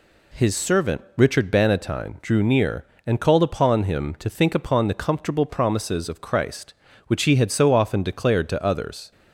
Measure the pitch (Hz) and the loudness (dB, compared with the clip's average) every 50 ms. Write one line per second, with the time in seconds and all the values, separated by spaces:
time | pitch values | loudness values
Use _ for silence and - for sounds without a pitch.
0 | _ _ _ _ _ _ - - 123 107 92 - - - 180 196 160 110 78 - | _ _ _ _ _ _ -2 0 0 0 0 -2 -2 0 0 0 2 0 -4 -4
1 | - - _ - 123 - - 143 110 90 107 101 107 110 104 90 - - 71 64 | -6 -10 _ 4 4 4 4 0 0 2 2 2 4 4 2 0 -2 -6 -8 -8
2 | 53 52 - - - - 113 107 104 113 131 135 107 71 57 60 - _ _ _ | -8 -10 -12 -14 -4 0 0 2 2 2 2 2 2 0 -2 -6 -12 _ _ _
3 | _ 120 113 120 - 160 156 165 170 151 - - 143 127 117 110 101 98 82 71 | _ -4 -4 0 2 2 4 4 2 0 0 0 2 2 4 2 0 0 -2 -2
4 | 71 73 85 _ - 113 - - 165 165 - 160 - - 139 120 113 104 92 - | -4 -4 -8 _ -8 -10 -2 0 0 0 0 -4 -4 0 0 0 0 0 -2 -2
5 | - - 156 151 - - 147 151 147 - - - 127 107 107 107 - - 95 85 | -2 -4 -4 -2 -4 -4 -2 -2 -2 -2 0 -2 0 0 0 -2 -4 -4 -4 -4
6 | 85 85 85 _ - - - 85 73 - - - - - _ _ _ _ - - | -4 -6 -10 _ -8 -4 -2 -2 -2 -4 -8 -16 -18 -20 _ _ _ _ -20 -20
7 | _ _ 117 - - 151 143 127 123 101 - - 143 143 131 113 107 - - 101 | _ _ -2 0 2 2 4 4 2 0 2 2 4 4 4 4 2 2 0 -2
8 | 90 90 - - - 127 113 90 80 78 95 - 85 98 90 73 - - - - | -2 -2 -6 -2 0 0 2 2 0 -2 -4 -2 -2 -2 -2 -2 -6 -10 -12 -16
9 | - - _ _ _ _ | -20 -20 _ _ _ _